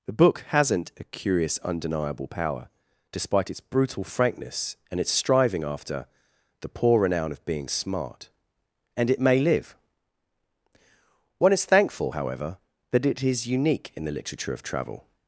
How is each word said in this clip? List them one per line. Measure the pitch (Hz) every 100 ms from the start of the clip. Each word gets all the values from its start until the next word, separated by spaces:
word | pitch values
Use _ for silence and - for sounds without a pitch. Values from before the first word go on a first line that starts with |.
| -
The |
book | 110 170 - -
hasn't | 151 139 95 85 -
a |
curious, | - - 101 90 80 -
undeniable | 90 85 80 78 73 67 67
power, | - 80 65 62 _ _ _ _
despite | 92 - 98 90
its | 80
brutal | _ 131 135 -
frankness | 95 - 123 - - - - - _
and | 90
its | 87
striving | - - 131 127 92
after | 73 73 - 69 65 _ _ _ _ _
"the | -
poor | - 120 117
renown | 95 87 80
of | 71
being | - 78 65
smart," | - 98 95 65 - - _ _ _ _ _ _ -
and | 120
it | 131
may | 131 131
live. | 151 123 - - _ _ _ _ _ _ _ _ _ _ _ _ _ _ _ _
One | 180
is | 190
thankful, | - 190 202 - 69
however, | 76 65 64 76 95 _ _ _
that | 123
it | 139 -
is | 131 123 117
unique | 127 151 127 -
in | -
the | 78
literature | 73 - - -
of | 64
travel. | - 67 62 53 _ _